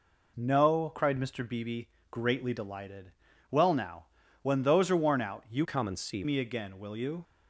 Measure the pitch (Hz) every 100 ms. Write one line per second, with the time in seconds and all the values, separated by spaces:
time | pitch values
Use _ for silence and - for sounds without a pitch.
0 | _ _ _ 117 120 139 151 160 160 -
1 | 147 135 131 - 117 117 117 117 117 _
2 | _ 117 120 127 127 117 101 98 98 98
3 | 92 _ _ _ _ 139 180 147 92 82
4 | - _ _ _ 135 135 131 170 180 175
5 | 151 135 104 104 107 120 165 139 107 95
6 | - 104 147 139 117 117 98 95 104 107
7 | 131 170 170 _